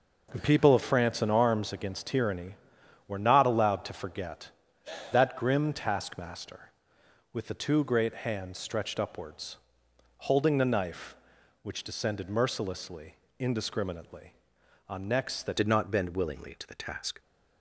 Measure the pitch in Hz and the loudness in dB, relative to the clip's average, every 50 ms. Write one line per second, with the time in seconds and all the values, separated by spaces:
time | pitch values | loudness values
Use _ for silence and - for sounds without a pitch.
0 | _ _ _ _ _ _ - 110 - - 147 139 - 147 131 113 - - 139 127 | _ _ _ _ _ _ -10 -4 2 4 4 8 10 8 8 8 6 2 2 4
1 | 120 117 113 - 113 107 107 113 123 117 113 107 104 - 101 95 - 98 92 - | 4 2 2 0 0 4 4 6 6 6 4 2 0 -4 -6 -6 -6 -6 -8 -8
2 | - - - 131 120 107 95 87 87 92 101 - _ _ _ _ - - - _ | -8 -2 0 0 0 0 -2 -4 -8 -10 -14 -18 _ _ _ _ -20 -20 -20 _
3 | _ - 101 98 104 117 127 143 135 127 117 113 107 104 101 92 - - - - | _ -10 -8 0 4 6 6 8 8 6 6 6 4 4 4 0 -4 -10 -10 -8
4 | - 92 85 104 92 85 73 _ - - _ _ _ _ _ _ _ - - - | -10 -8 -6 -6 -6 -6 -8 _ -16 -20 _ _ _ _ _ _ _ -14 -14 -14
5 | - - - 120 131 123 - - 117 127 135 143 151 151 147 - - 110 101 95 | -8 2 4 4 4 4 2 -2 0 2 2 2 2 0 -2 -2 -2 -2 -2 -2
6 | - - - - 87 82 90 - - - - - - _ _ _ _ _ _ _ | -4 -8 -12 -12 -12 -12 -12 -14 -14 -16 -18 -20 -20 _ _ _ _ _ _ _
7 | _ _ _ _ _ _ - 117 - - 104 - - - 147 151 143 127 123 117 | _ _ _ _ _ _ -8 -8 -6 -6 -8 -6 -2 2 2 2 2 2 2 2
8 | 113 113 - - - 117 107 98 92 92 92 - - - - 110 101 - - - | 2 0 -2 -4 -4 -4 -4 -4 -6 -10 -10 -12 -10 -4 -4 -4 -4 -2 -4 -4
9 | 104 - - - 85 76 78 - - - - _ _ _ _ _ _ _ _ _ | -4 -4 -6 -12 -12 -12 -12 -14 -14 -14 -14 _ _ _ _ _ _ _ _ _
10 | _ _ _ _ - - 139 139 135 160 147 135 131 127 120 104 92 87 - - | _ _ _ _ 0 2 2 4 4 4 4 4 2 2 2 0 0 -2 -6 -10
11 | - - - - _ _ _ _ _ _ _ _ _ 104 - - - - - - | -14 -16 -18 -20 _ _ _ _ _ _ _ _ _ -10 -10 -8 -10 -10 -10 -4
12 | - 110 104 98 92 87 104 113 123 127 - - 110 95 92 - - - 90 80 | -2 -2 -2 -4 -6 -2 2 2 2 2 0 -4 -6 -6 -6 -8 -10 -12 -14 -14
13 | 76 92 - _ _ _ _ _ 131 127 123 110 104 - - 113 101 92 85 85 | -14 -16 -20 _ _ _ _ _ -2 -2 -2 -2 -4 -4 -4 -4 -4 -2 -4 -8
14 | 78 - - 82 - 87 _ _ _ _ _ _ _ _ _ _ _ - 101 92 | -12 -16 -18 -18 -18 -20 _ _ _ _ _ _ _ _ _ _ _ -10 -10 -8
15 | 98 101 120 131 127 - - - - - 92 - 104 104 110 110 98 101 104 101 | -4 -2 -2 -2 -2 -4 -10 -8 -6 -4 -2 0 2 2 2 2 2 0 0 -2
16 | 90 87 82 92 90 78 69 67 - - - _ - _ - - - - - - | -2 0 -2 -2 -2 -2 -4 -10 -12 -16 -14 _ -18 _ -14 -12 -10 -10 -10 -8
17 | - - - - _ _ _ _ _ _ _ _ | -10 -10 -12 -12 _ _ _ _ _ _ _ _